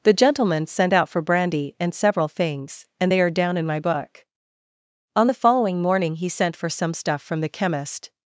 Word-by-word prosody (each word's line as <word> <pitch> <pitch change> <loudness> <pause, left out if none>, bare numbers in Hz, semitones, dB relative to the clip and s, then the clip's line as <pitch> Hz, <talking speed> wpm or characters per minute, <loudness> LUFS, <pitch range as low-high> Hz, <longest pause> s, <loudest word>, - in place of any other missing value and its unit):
The 215 - +7
gentleman 215 - +3
sent 185 +3 0
out 180 -3 +4
for 175 - -2
brandy 175 -4 0
and 175 0 -2
several 200 -6 +1
things, 150 -4 -6
and 185 0 +2
they 185 - +4
are 175 -1 +4
down 175 +1 0
in 165 - -2
my 155 -1 -2
book. 175 - -4 0.9
On 220 +1 +5
the 260 +3 +3
following 235 -7 +2
morning 175 -3 +1
he 180 +2 -5
sent 175 -1 -1
for 170 - -6
some 165 +1 -3
stuff 150 -3 -3
from 165 -2 -5
the 155 -1 -3
chemist. 145 -7 -4
175 Hz, 205 wpm, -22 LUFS, 160-190 Hz, 0.9 s, The